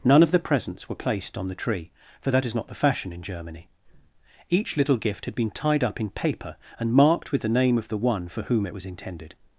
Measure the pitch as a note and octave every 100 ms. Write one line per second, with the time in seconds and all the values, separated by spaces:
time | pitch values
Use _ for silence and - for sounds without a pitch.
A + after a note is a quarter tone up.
0 | B2 C#3+ E3 F3 - C3+ - F2 - G2
1 | C3 G#2 - - F#2+ F#2 - F#2+ E2 _
2 | - - - B2+ B2 G#2+ - - C#3+ -
3 | F#2+ F2 F2 F2 E2 D#2+ - _ - -
4 | _ _ _ - _ F#3 G#3 - C#3+ B2
5 | G#2+ G2 - G#2+ A2 - D3+ D3+ A#2+ -
6 | G#2+ - D#3+ - E2+ - - - A#2 B2
7 | D3 E3 - C3 A2 A#2+ B2+ A#2+ - G#2+
8 | A#2+ G2+ F2 - G2 A#2 G2 F#2+ F2+ F2+
9 | - F2 - - -